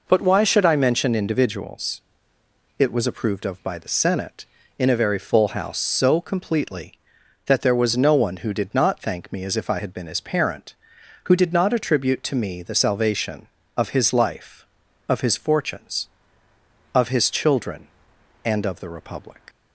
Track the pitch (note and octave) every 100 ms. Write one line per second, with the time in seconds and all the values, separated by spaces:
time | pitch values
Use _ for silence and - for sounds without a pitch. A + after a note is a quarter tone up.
0 | _ F#3 F#3+ F#3+ G#3+ G#3+ F3+ D3+ C3 A#2+
1 | B2+ A2+ G2+ A2 B2 G#2 - - - -
2 | _ _ _ _ _ _ _ _ C3+ A#2
3 | A#2 - A2+ G2 G2+ F2+ G2+ F2 - -
4 | E3 E3+ E2+ - - _ _ - C3 A#2
5 | G#2+ G2+ - A2+ G#2 G#2 E2+ - - -
6 | C3 D#3+ - F#3 - D#3+ - F#2 - _
7 | _ _ _ _ - C3+ C3 B2 A#2+ A#2
8 | C#3+ D3 G#2 F#2+ A2+ G#2 G2 C3 E3+ -
9 | A2+ F2+ - G2+ F#2+ G#2+ - F#2 F#2+ F#2
10 | E2+ D#2+ - F3+ B2+ D2+ - _ _ -
11 | - - - F3+ E3+ F3 F#3+ A#3 - D3
12 | C3 C3 - C3 G#2 F2+ F2 G#2+ A#2 G2+
13 | A2 G2+ - D#2+ - _ _ - A#2 C3+
14 | A#2 B2 G#2 D2+ - - _ _ _ _
15 | - C3 B2 - - D3+ - F2+ _ -
16 | - _ _ _ _ _ _ _ _ C3
17 | A#2+ C3 - - D#3 C3+ - D#2 - _
18 | _ _ _ _ A#2 G#2+ G2+ F2 F2+ E2
19 | - F2 F#2+ - - _ _